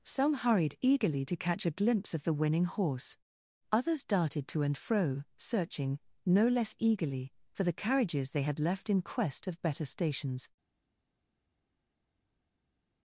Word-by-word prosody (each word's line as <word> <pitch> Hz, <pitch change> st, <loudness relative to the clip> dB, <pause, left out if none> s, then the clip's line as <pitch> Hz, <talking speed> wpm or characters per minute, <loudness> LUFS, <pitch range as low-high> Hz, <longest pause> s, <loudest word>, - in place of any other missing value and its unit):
Some 280 Hz, +3 st, +2 dB
hurried 225 Hz, -, +2 dB
eagerly 220 Hz, -, +3 dB
to 175 Hz, -, -2 dB
catch 175 Hz, +1 st, -1 dB
a 170 Hz, -, +2 dB
glimpse 205 Hz, +4 st, +1 dB
of 160 Hz, -3 st, -3 dB
the 165 Hz, -, +1 dB
winning 155 Hz, +3 st, +2 dB
horse; 170 Hz, -8 st, -2 dB, 0.5 s
others 270 Hz, +7 st, +2 dB
darted 160 Hz, -, 0 dB
to 150 Hz, -, 0 dB
and 145 Hz, 0 st, +1 dB
fro, 145 Hz, -, -1 dB
searching, 145 Hz, -, -1 dB, 0.3 s
no 195 Hz, +5 st, +5 dB
less 240 Hz, -3 st, +2 dB
eagerly, 150 Hz, -, 0 dB, 0.2 s
for 195 Hz, -, -2 dB
the 175 Hz, -2 st, 0 dB
carriages 200 Hz, -, +1 dB
they 145 Hz, -1 st, 0 dB
had 150 Hz, +1 st, -2 dB
left 190 Hz, +6 st, -1 dB
in 195 Hz, -3 st, +3 dB
quest 160 Hz, +5 st, -2 dB
of 175 Hz, -1 st, -7 dB
better 155 Hz, -2 st, -1 dB
stations. 140 Hz, -4 st, -1 dB
170 Hz, 140 wpm, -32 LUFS, 145-215 Hz, 0.5 s, no